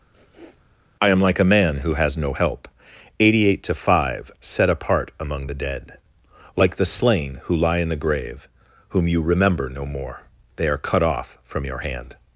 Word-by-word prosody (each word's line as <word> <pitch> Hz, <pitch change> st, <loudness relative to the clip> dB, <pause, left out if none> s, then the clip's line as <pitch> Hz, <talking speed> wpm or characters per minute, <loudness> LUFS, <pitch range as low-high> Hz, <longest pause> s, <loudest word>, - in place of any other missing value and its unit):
I 100 Hz, -1 st, +5 dB
am 95 Hz, 0 st, +3 dB
like 95 Hz, 0 st, +2 dB
a 100 Hz, -, +4 dB
man 95 Hz, -6 st, +4 dB
who 80 Hz, +3 st, -3 dB
has 75 Hz, -2 st, 0 dB
no 70 Hz, -3 st, -3 dB
help, 70 Hz, -, -3 dB, 0.5 s
eighty 110 Hz, 0 st, +5 dB
eight 100 Hz, -1 st, +2 dB
to -, -, -1 dB
five -, -, -1 dB
set -, -, +6 dB
apart -, -, -1 dB
among 70 Hz, -3 st, -8 dB
the 70 Hz, -, -8 dB
dead, 70 Hz, -1 st, -8 dB, 0.6 s
like -, -, +2 dB
the -, -, 0 dB
slain 75 Hz, -, +4 dB
who 90 Hz, -, -1 dB
lie 85 Hz, +1 st, 0 dB
in 85 Hz, -1 st, -2 dB
the 80 Hz, -, -3 dB
grave, 75 Hz, -1 st, -5 dB, 0.4 s
whom 85 Hz, -3 st, 0 dB
you 85 Hz, -1 st, 0 dB
remember 85 Hz, -4 st, +1 dB
no 70 Hz, +1 st, -9 dB
more. 70 Hz, -2 st, -10 dB, 0.3 s
They 80 Hz, -, -2 dB
are 75 Hz, -, 0 dB
cut 70 Hz, -, -1 dB
off -, -, -3 dB
from -, -, -8 dB
your 65 Hz, -1 st, -8 dB
hand. 65 Hz, -5 st, -9 dB
80 Hz, 185 wpm, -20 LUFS, 70-90 Hz, 0.6 s, set